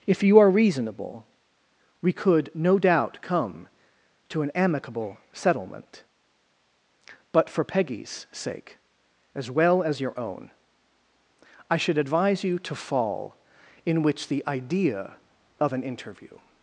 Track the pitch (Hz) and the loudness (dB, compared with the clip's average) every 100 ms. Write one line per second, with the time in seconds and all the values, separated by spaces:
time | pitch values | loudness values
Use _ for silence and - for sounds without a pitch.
0 | - 190 196 214 202 190 220 139 110 107 | 0 2 8 10 10 6 4 2 -6 -8
1 | 95 110 - _ _ _ _ _ _ _ | -12 -12 -20 _ _ _ _ _ _ _
2 | 180 - 196 165 139 165 175 196 185 160 | -2 0 2 2 2 -2 2 4 4 2
3 | 113 - - 175 110 80 - _ _ _ | 0 -8 -4 -2 -2 -8 -20 _ _ _
4 | _ _ _ 160 143 175 185 147 - 113 | _ _ _ -6 -4 0 0 0 -6 -10
5 | 107 - _ - 190 139 92 104 - - | -10 -12 _ -2 0 0 -6 -14 -18 -20
6 | _ _ _ _ _ _ _ _ _ _ | _ _ _ _ _ _ _ _ _ _
7 | - - _ 160 - - 151 190 156 107 | -20 -20 _ 0 0 -4 -2 -2 -2 -6
8 | 107 - - - - - - - _ _ | -12 -16 -16 -12 -10 -10 -16 -20 _ _
9 | _ _ _ - 127 135 170 185 160 131 | _ _ _ -12 -4 0 2 2 0 -4
10 | 131 - 113 92 - _ _ _ _ _ | -6 -6 -8 -10 -16 _ _ _ _ _
11 | _ _ _ _ _ - - 165 - 151 | _ _ _ _ _ -20 -4 -2 0 0
12 | 139 165 196 190 190 180 - 139 - 135 | 0 2 2 0 -2 -4 -6 -12 -4 -2
13 | 110 92 101 _ _ _ - _ - 165 | -2 -4 -10 _ _ _ -20 _ -2 0
14 | 151 143 - 139 143 135 127 180 175 101 | 0 -2 -4 -4 -4 -8 -4 -2 -2 -2
15 | 95 - _ _ _ _ 147 131 131 123 | -10 -16 _ _ _ _ -2 -2 -8 -10
16 | 113 95 110 92 _ _ | -14 -18 -20 -20 _ _